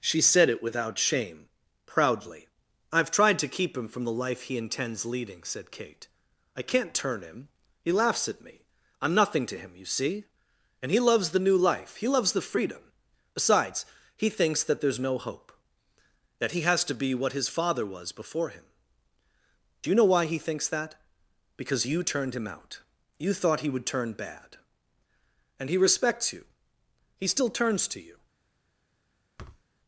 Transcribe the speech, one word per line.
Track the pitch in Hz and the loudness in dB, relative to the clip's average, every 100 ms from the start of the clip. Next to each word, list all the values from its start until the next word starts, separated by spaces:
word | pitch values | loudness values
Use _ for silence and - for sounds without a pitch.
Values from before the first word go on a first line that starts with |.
She | - 165 | 0 4
said | - 180 156 | 6 6 6
it | 117 | 4
without | 113 117 110 104 | -2 -2 -4 0
shame, | - 139 98 80 - _ _ _ | 0 0 -2 -10 -20 _ _ _
proudly. | - - 143 110 90 78 - _ _ _ _ | -2 2 4 2 -4 -18 -20 _ _ _ _
"I've | 165 156 | 0 2
tried | - 214 180 | 4 4 4
to | 143 | -2
keep | - 180 131 | -2 -2 -2
him | 110 | -8
from | 127 | -4
the | 120 | -4
life | 117 127 123 | -2 -2 -4
he | - 127 | -4 -6
intends | 110 - 120 107 | -4 -4 -4 -4
leading," | 113 123 110 90 | -6 -6 -6 -10
said | - 110 90 | -10 -10 -10
Kate. | - 90 - - _ _ _ _ | -14 -14 -16 -20 _ _ _ _
"I | - | -10
can't | - 254 190 | 0 0 2
turn | - 139 110 | -4 -4 -4
him. | 85 95 143 _ _ _ | -8 -16 -18 _ _ _
He | 165 | 0
laughs | 190 233 - - | 2 2 0 -4
at | - | -8
me. | - - _ _ _ _ | -14 -20 _ _ _ _
I'm | 143 | 0
nothing | 185 202 147 | 4 4 2
to | 120 92 | -2 -8
him, | 92 | -12
you | 87 | -14
see? | 95 - 139 208 - _ _ _ _ _ | -8 -2 -2 -4 -12 _ _ _ _ _
And | 131 | 0
he | 208 | 4
loves | 240 226 170 | 4 4 2
the | 180 | 0
new | 190 | 4
life. | 190 180 117 - - | 4 4 2 -6 -6
He | 233 | 0
loves | 277 190 | 0 0
the | 196 | -2
freedom. | - - 180 - - _ _ _ _ | -2 -2 -2 -6 -18 _ _ _ _
Besides, | - - 196 101 - - - _ _ | -4 4 4 2 -6 -10 -20 _ _
he | 214 | -2
thinks | - 160 151 | 2 0 0
that | - 143 | 0 0
there's | 143 120 | 0 0
no | 131 131 | -2 -4
hope. | 120 - - _ _ _ _ _ _ _ _ _ | -6 -12 -20 _ _ _ _ _ _ _ _ _
That | 113 | -4
he | 175 | 0
has | 160 170 | 0 0
to | - | 0
be | 120 131 | -2 -2
what | 127 131 | 0 -2
his | 139 127 | -2 -4
father | - 175 139 | -2 -2 -2
was | 104 92 90 | -4 -8 -12
before | - - 160 156 | -14 -8 -6 -6
him. | - 80 _ _ _ _ _ _ _ _ _ _ _ | -8 -20 _ _ _ _ _ _ _ _ _ _ _
Do | 151 | 2
you | |
know | 208 | 4
why | 208 180 | 6 6
he | 165 160 | 2 -2
thinks | - 151 - | -2 -4 -2
that? | 156 156 - _ _ _ _ _ - | -4 -6 -12 _ _ _ _ _ -12
Because | 123 127 | -4 -2
you | 120 165 | 0 0
turned | 175 143 135 | 0 -2 -4
him | 123 107 | -6 -8
out. | 80 - - _ _ _ _ | -10 -16 -18 _ _ _ _
You | 175 | -4
thought | 190 175 147 | 2 2 2
he | 147 | 0
would | 131 | -2
turn | - 131 117 | -2 -4 -4
bad. | 101 95 76 - - _ _ _ _ _ _ _ _ _ _ | -6 -10 -12 -18 -20 _ _ _ _ _ _ _ _ _ _
And | 135 | -2
he | 180 | 4
respects | 185 - 240 - - | 4 6 2 2 -6
you. | - - _ _ _ _ _ _ _ | -6 -18 _ _ _ _ _ _ _
He | 190 | -2
still | - 240 | 2 0
turns | - 233 202 - | 2 0 2 -2
to | - | -6
you. | 82 85 _ _ _ _ _ _ _ _ _ _ _ - - - _ _ | -12 -20 _ _ _ _ _ _ _ _ _ _ _ -20 -18 -20 _ _